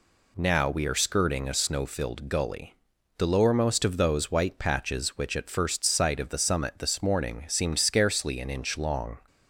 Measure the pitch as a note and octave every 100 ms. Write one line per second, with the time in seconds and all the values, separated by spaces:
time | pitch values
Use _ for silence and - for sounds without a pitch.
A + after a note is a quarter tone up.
0 | _ _ _ - F2+ E2+ C#2 D2 C#2+ C2
1 | - G2+ F2 C#2 C2+ C2+ - D2 C2+ -
2 | C2 A#1+ C#2 D#2+ B1 G1+ - _ _ _
3 | _ - E2+ F#2 A2+ A#2 A#2 A2 G#2 F2+
4 | E2+ D2+ - E2 F#2 - E2 C2+ - C2
5 | C2 - C#2+ D2 - - E2 - - -
6 | E2 C#2+ C2+ D2+ - F2+ C2+ - F2 -
7 | G2 F#2+ B1 A#1 D2+ - E2+ D#2 - A2
8 | G#2 - - B1+ C2 C2+ B1+ - D2+ C#2
9 | A#1 A1+ _ _